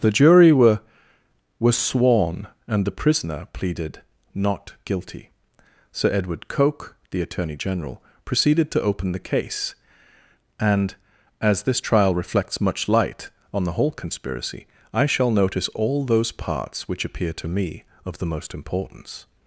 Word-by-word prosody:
The 110 - +4
jury 165 +9 +9
were 115 -7 +6 0.8
were 120 0 +4
sworn, 110 -8 +2 0.2
and 105 -4 0
the 100 -1 -4
prisoner 85 - 0
pleaded 85 -5 -6 0.3
not 100 0 -3
guilty. 95 -2 -7 0.6
Sir - - +1
Edward 90 -4 -3
Coke, 145 0 0
the - - -3
attorney 80 -4 -5
general, 90 -1 -5 0.2
proceeded 150 +1 +3
to - - 0
open 100 -2 -1
the 90 0 -7
case: - - -2 0.9
and 100 -2 +2 0.5
as 105 -3 +2
this 130 -2 +1
trial 100 -5 +3
reflects 90 0 -2
much - - -1
light - - 0 0.2
on 100 -2 -1
the 85 - -2
whole 150 - +1
conspiracy, 65 - -7 0.3
I 140 - +3
shall 130 -4 +2
notice 95 -3 +1
all 135 +6 -1
those 115 -2 +2
parts - - -6
which - - -3
appear 85 -2 -5
to 80 - -8
me 90 -1 -4 0.2
of - - -8
the 85 - -4
most 75 - -7
importance. 95 +1 -8
100 Hz, 145 wpm, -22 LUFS, 90-120 Hz, 0.9 s, jury